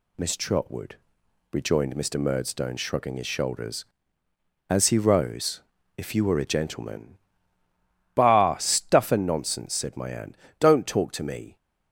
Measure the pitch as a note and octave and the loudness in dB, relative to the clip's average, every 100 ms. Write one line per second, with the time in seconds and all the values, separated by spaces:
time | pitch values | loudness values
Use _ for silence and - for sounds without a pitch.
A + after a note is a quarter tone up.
0 | _ - F2 - - F2 - B1 G1+ - | _ -8 -6 -6 -2 -2 -2 -10 -12 -18
1 | _ _ _ _ _ - - D#2 C2+ C2+ | _ _ _ _ _ -6 0 0 0 -4
2 | D2 C#2+ C#2+ C2 C2 - B1+ B1 - D2+ | -4 -2 -2 -2 -4 -6 -6 -6 -6 -6
3 | - C2 A#1+ - C2 B1 A1+ - - _ | -6 -8 -8 -4 -4 -4 -10 -10 -14 _
4 | _ _ _ _ _ _ _ F#2+ - A2+ | _ _ _ _ _ _ _ 2 4 4
5 | G#2+ F#2+ B1 A1+ - - _ _ _ - | 4 4 2 -6 -8 -10 _ _ _ -14
6 | G#2 A2 G2+ D#2+ C2+ D#2 D#2 - A1 G#1+ | -4 0 2 0 0 -2 -2 -8 -10 -12
7 | A1 F2+ _ _ _ _ _ _ _ _ | -16 -20 _ _ _ _ _ _ _ _
8 | _ - B2 A2 F#2 D2+ - - - D#3 | _ 4 6 8 6 2 -2 -2 4 4
9 | - A2 F#2 D#2+ B1+ - A1+ - - - | 4 0 2 -2 -2 -8 -6 -8 -6 -8
10 | B1+ A#1+ G#1+ - - _ D#3 D3 - A2 | -8 -8 -12 -18 -20 _ 4 4 2 -2
11 | E2+ - C#2+ B1 A1 _ _ _ _ | -2 -4 -8 -8 -14 _ _ _ _